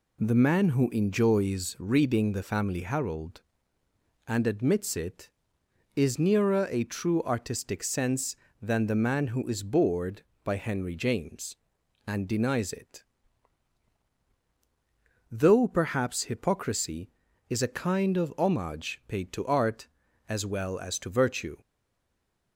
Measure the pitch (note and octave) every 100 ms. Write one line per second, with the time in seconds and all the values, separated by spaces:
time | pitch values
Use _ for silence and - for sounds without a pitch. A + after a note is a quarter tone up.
0 | _ _ A2 A#2 C3 F3 G3 B2+ B2+ A2+
1 | G2+ G2+ A2+ G#2+ G2 F#2+ F2+ - F#2 C#3
2 | C3+ A2+ G#2+ G2 - G#2+ G2+ F2 F2 C#3+
3 | A#2 D#2+ D#2+ - _ _ _ _ _ _
4 | _ _ - A#2 A#2 G#2 B2+ G#3 - -
5 | E2+ - - _ _ _ _ _ _ -
6 | C#3 B2 F3 G#3 G3+ G3 G3 A#2+ A#2 -
7 | F3 E3 - A#2 - D3 - G2+ - -
8 | B2+ C3 - - _ _ G#2 A2+ G#2+ A2
9 | A#2 C#3 C#3 B2 A#2 G#2+ G2+ D3 C3 F2
10 | F2+ G#2 _ _ - G2 - G2 F2+ E2+
11 | B2 A2+ D2 D2+ - - _ _ _ _
12 | - G#2 F#2+ G#2+ B2 C3 G2 - - -
13 | _ _ _ _ _ _ _ _ _ _
14 | _ _ _ _ _ _ _ _ _ _
15 | _ _ _ A2+ D3+ A#3 A#3 F3+ D#3+ C#3
16 | B2 - - A2+ - F#3 - A2 - D#2+
17 | F#2 _ _ _ _ A#2+ B2 - F3 F#3+
18 | F#3+ F#3 D#3+ - F3+ D3+ E2+ D#2 - -
19 | - G#2 F2+ - - C#3 A2+ A2 - _
20 | _ _ - G#2+ G2+ G2 F#2+ F#2 F#2 -
21 | - G#2 B2+ - D#2 D2 _ _ _ _
22 | _ _ _ _ _